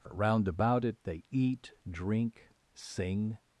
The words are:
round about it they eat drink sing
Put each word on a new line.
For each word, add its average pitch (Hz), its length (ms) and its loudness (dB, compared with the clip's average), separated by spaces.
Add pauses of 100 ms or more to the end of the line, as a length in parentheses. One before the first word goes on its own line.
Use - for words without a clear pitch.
round 107 420 2
about 113 360 2
it 113 200 -4
they 82 260 -6
eat 131 440 0 (160)
drink 101 600 -2 (240)
sing 104 640 -4 (220)